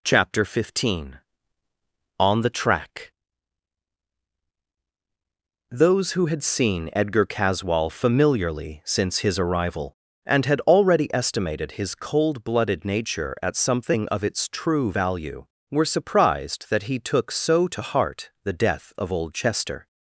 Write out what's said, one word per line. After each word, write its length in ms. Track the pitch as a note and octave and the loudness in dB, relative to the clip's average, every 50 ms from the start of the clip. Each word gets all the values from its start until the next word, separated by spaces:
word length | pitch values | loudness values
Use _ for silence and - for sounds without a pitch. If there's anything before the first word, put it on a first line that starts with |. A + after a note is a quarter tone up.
| _ | _
CHAPTER 420 | - - A2 F#2 _ - A2 G#2 | 4 4 4 4 _ 0 -2 -2
fifteen 720 | - - A#2+ G#2+ - _ - - A#2 F#2+ E2 D2 C2+ C2 - _ _ _ _ _ _ _ _ _ _ _ _ _ _ _ _ _ _ _ - | 0 -2 -4 -4 -4 _ -2 -2 -2 -2 -2 -6 -10 -14 -18 _ _ _ _ _ _ _ _ _ _ _ _ _ _ _ _ _ _ _ 2
ON 220 | F#2+ G2 G#2 A2+ | 2 4 4 4
THE 80 | A2+ A#2+ | 2 0
TRACK 600 | - - - A#2+ G2 D#2 - - _ - - - _ _ _ _ _ _ _ _ _ _ _ _ _ _ _ _ _ _ _ _ _ _ _ _ _ _ _ _ _ _ _ _ _ _ _ _ _ _ _ _ _ _ _ _ _ _ _ _ _ _ _ _ | -2 0 2 2 2 2 0 -10 _ -18 -18 -18 _ _ _ _ _ _ _ _ _ _ _ _ _ _ _ _ _ _ _ _ _ _ _ _ _ _ _ _ _ _ _ _ _ _ _ _ _ _ _ _ _ _ _ _ _ _ _ _ _ _ _ _
Those 440 | A#2+ B2 D#3 F3 F#3 G3 F#3 - - | 2 4 4 6 6 2 0 -2 0
who 120 | F3 F3+ | 0 0
had 180 | D3 E3 D3+ - | 0 -2 -4 -4
seen 460 | - - - C3 A2 F#2+ E2+ D#2+ - - | -4 0 2 2 2 2 0 -4 -2 0
Edgar 300 | G#2 G#2 G2+ F#2 A2 G2 | 0 -2 2 2 2 2
Caswall 640 | - - - G#2 F#2+ F#2 - G2 F2+ E2 D#2+ D#2+ D#2+ | 2 0 0 0 0 0 -2 -2 0 0 0 0 -2
familiarly 920 | - - - A#2+ A#2 C3 D3+ D3+ C#3 G#2+ F2 E2 D#2 D2+ D#2 D#2 D#2 D#2 _ | -2 0 0 2 4 4 4 4 4 2 0 -2 -4 -6 -8 -10 -14 -14 _
since 340 | - - - G2 F#2 - - | -4 -2 0 0 0 -2 0
his 180 | - G#2 F2 | 0 0 0
arrival, 600 | F#2+ F2+ F2 F2+ F2 F2 F2+ - E2 C#2+ C#2+ _ _ _ _ _ _ _ | 0 0 0 0 0 -2 -2 -4 -6 -8 -8 _ _ _ _ _ _ _
and 200 | - C#3 C#3 B2+ | 0 0 0 2
had 160 | C3+ D3 B2+ | 2 0 2
already 520 | - - E3+ G3 G3+ F#3 F3 D#3 D3 - | 4 6 6 6 6 4 4 2 2 0
estimated 600 | - B2+ A#2+ - - A#2 F#2+ E2 D2+ D2 D#2 - | -2 -2 -2 -2 -2 -2 -2 -2 -2 -4 -6 -6
his 220 | - - G2+ F#2 - | -4 -6 -6 -6 -6
cold 500 | _ - - - D3+ D#3 D#3 D3+ A#2+ _ | _ -10 -2 0 2 2 2 -2 -4 _
blooded 400 | A2+ A#2 A#2 A2+ G#2 G2 D#2+ - | 0 0 0 2 2 -2 -2 -2
nature 500 | G2 G2 A2 A2+ - - - D#2 C2+ C2 - | -2 -2 -2 -4 -4 -6 -6 -6 -6 -6 -4
at 140 | - F2+ F2+ | -4 -4 -2
something 500 | - - - B2 B2 - - F3 A2 G#2+ | -2 0 0 0 -2 0 -2 -2 -2 0
of 160 | - - G#2 | -2 -2 -2
its 240 | G2 G#2 - - - | -2 -4 -4 -4 -8
true 460 | - - - - E3 D#3+ D3 C3+ G#2 | -8 -8 -6 -2 0 0 0 0 0
value, 560 | F2 G2+ F#2 F#2 F#2 F2+ D#2 C#2+ C2 C2+ C2+ _ _ _ _ _ | 0 0 -2 0 -2 -4 -6 -8 -10 -12 -16 _ _ _ _ _
were 140 | C#3 D3 D#3+ | 0 0 0
surprised 800 | D#3 - E3 - - - G#3 F3 G#2+ C#2+ C#2+ C#2 C#2+ - - - - | 0 -2 -4 -6 0 2 4 4 4 2 0 -4 -10 -10 -12 -4 -2
that 160 | A2 G#2+ G2 | -2 -2 -2
he 160 | A2+ C3+ A#2+ | -2 -6 -6
took 320 | _ - - C3 - - | _ 0 0 0 0 -2
so 340 | - - - - D#3+ E3+ F3+ F3 | -8 -4 0 2 2 2 2 0
to 120 | - - | -4 -8
heart 500 | - - - C#3 G#2 C#2+ - - - - _ _ _ | -10 -2 0 0 0 0 -4 -12 -18 -18 _ _ _
the 100 | G2 F2+ | -6 -2
death 380 | - A2+ G#2 D#2+ D2+ - - _ - | 0 0 0 0 -2 -8 -16 _ -6
of 160 | G2+ E2 F#2 | -4 -2 -2
old 200 | E2 E2 D#2 - | -4 -4 -4 -8
Chester. 540 | - - A#2+ G2+ - - - C#2 C2+ - _ _ _ | -2 -2 -2 -2 -2 -6 -8 -10 -12 -12 _ _ _